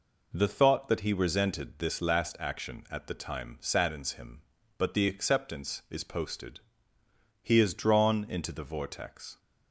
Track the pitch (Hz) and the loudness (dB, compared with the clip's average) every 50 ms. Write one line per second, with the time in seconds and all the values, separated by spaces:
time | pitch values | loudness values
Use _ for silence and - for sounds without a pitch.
0 | _ _ _ _ _ _ - 85 101 98 - - 143 135 135 - - - 113 - | _ _ _ _ _ _ 0 0 2 0 4 6 6 6 6 4 2 0 0 0
1 | 104 107 101 90 92 85 78 98 98 98 87 78 69 60 - - 85 80 - - | 2 -2 2 2 2 2 4 2 2 2 0 -4 -8 -10 -6 -4 -4 -4 -2 -2
2 | 85 85 82 85 87 - - - 82 71 69 - - - 62 57 - - - 73 | 0 2 2 0 0 -2 -8 -6 -6 -6 -6 -6 -10 -12 -12 -14 -12 -8 -10 -10
3 | - - 73 - - - 71 65 60 58 62 - - - - 98 87 82 78 73 | -6 -8 -10 -8 -6 -8 -8 -8 -8 -10 -14 -10 -6 -2 0 2 0 0 -2 -6
4 | 67 - - - 65 58 58 - _ _ _ _ _ _ _ _ - 92 - 107 | -8 -8 -8 -8 -14 -16 -16 -18 _ _ _ _ _ _ _ _ -2 0 2 2
5 | 101 98 98 - - - 139 135 - - - 69 69 - - - _ _ - 82 | 2 2 2 -2 0 0 0 0 0 -6 -10 -8 -8 -8 -10 -10 _ _ -10 -10
6 | - - - 87 80 - - - - 60 62 - _ _ _ _ _ _ _ _ | -10 -6 -4 -4 -4 -4 -6 -10 -12 -14 -14 -18 _ _ _ _ _ _ _ _
7 | _ _ _ _ _ _ _ _ _ - 117 113 110 95 85 - - 110 107 107 | _ _ _ _ _ _ _ _ _ 6 6 6 6 6 0 0 2 4 6 6
8 | 107 110 110 107 104 - 90 87 78 - 73 76 73 67 78 76 71 69 - - | 6 4 2 0 -2 -4 -4 -4 -4 -6 -8 -8 -8 -6 -4 -6 -6 -6 -8 -12
9 | 55 52 _ - - - - _ _ _ _ _ _ _ | -12 -14 _ -16 -16 -16 -18 _ _ _ _ _ _ _